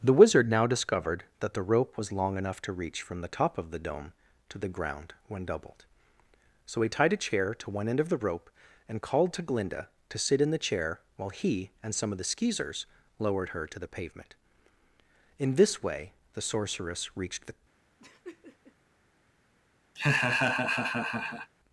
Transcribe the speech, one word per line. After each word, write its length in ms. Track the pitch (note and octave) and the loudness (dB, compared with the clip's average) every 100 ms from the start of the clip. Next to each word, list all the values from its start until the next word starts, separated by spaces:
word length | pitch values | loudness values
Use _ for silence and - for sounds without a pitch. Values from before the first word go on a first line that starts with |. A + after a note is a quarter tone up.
The 100 | A#2+ | 6
Wizard 360 | C3+ A3 D3 A#2 | 10 10 10 6
now 160 | A2 | 4
discovered 600 | A#2+ B2 - F#2 D#2+ F2 - _ | 4 2 0 0 0 -4 -6 _
that 120 | A2 | -4
the 80 | - | -4
rope 340 | F#2 A2+ C3 | 2 2 2
was 160 | - G#2+ | -4 -6
long 240 | G2 F#2+ | -2 0
enough 240 | F#2+ G2 F#2 | 0 -4 -6
to 80 | - | -8
reach 320 | F2+ E2+ - | -6 -6 -8
from 180 | - F2 | -10 -8
the 60 | F2 | -8
top 320 | - D3+ - | 0 0 0
of 100 | E2 | -8
the 80 | D#2+ | -8
Dome 360 | D#2+ D2 D2 - _ _ _ | -6 -8 -12 -18 _ _ _
to 80 | G#2+ | -8
the 100 | G2+ | -8
ground 460 | F2+ D#2 C#2+ D#2+ - _ | -4 -6 -6 -12 -20 _
when 180 | G2 | -10
doubled, 400 | F2+ D#2+ - - - _ _ _ _ _ _ _ | -6 -6 -8 -20 -20 _ _ _ _ _ _ _
so 160 | - - | -8 -2
he 80 | A2+ | -2
tied 240 | - D#3+ | 2 2
a 40 | G#3 | 2
chair 360 | - G2+ F#2+ | 0 0 0
to 160 | A#2 - | -4 -6
one 180 | G2+ G#2 | -4 0
end 120 | C3 | 0
of 100 | D#3+ | 0
the 80 | D#3+ | 0
rope 320 | G#2 E2+ - _ - - - | 0 -2 -10 _ -20 -20 -10
and 100 | A2 | -10
called 320 | - C3+ F3+ | 0 2 2
to 100 | F3+ | 0
Glinda 460 | E3 A#2+ F#2+ C#2 - _ _ | -2 -2 -2 -6 -12 _ _
to 80 | - | -6
sit 240 | - C#3 | 2 4
in 80 | D3 | 4
the 80 | D#3+ | 0
chair 440 | - G2 D#2+ E2+ _ - | -2 -2 -2 -6 _ -10
while 120 | G2 | -10
he 400 | - G3 G2 F#2 _ | -2 -2 -2 -4 _
and 100 | A2 | -6
some 180 | G#2 G#2+ | -4 -4
of 60 | F#2+ | -4
the 60 | |
Skeezers 640 | F#2 - A#3+ G#3 C#2+ - - - _ _ | -4 -2 -2 -2 -6 -8 -14 -20 _ _
lowered 300 | G#2+ G2 F2+ | -2 0 -4
her 180 | E2+ D#2 | -6 -8
to 100 | - | -10
the 100 | F2 | -12
pavement. 460 | - E2 E2+ - - _ _ _ _ _ _ _ _ _ _ | -10 -10 -12 -20 -20 _ _ _ _ _ _ _ _ _ _
In 180 | C3+ C3 | 0 6
this 280 | G#3 - | 6 6
way 300 | F#2+ C#2+ F2+ _ _ | -4 -4 -8 _ _
the 80 | - | -10
Sorceress 760 | - A2 G2+ - F2 F2 - - | -4 -2 -2 -4 -6 -6 -8 -8
reached 300 | F2+ - - | -8 -8 -12
the 120 | - _ _ _ _ - - F4+ - D4 _ - _ _ _ _ _ _ _ _ _ _ _ _ - D3+ - B2 A#2 B2+ B2 B2 - A2+ A#2+ A2+ A#2 - A#2 - _ _ | -18 _ _ _ _ -20 -20 -20 -20 -20 _ -20 _ _ _ _ _ _ _ _ _ _ _ _ -4 0 2 2 2 0 0 0 -2 -2 -4 -4 -6 -6 -10 -14 _ _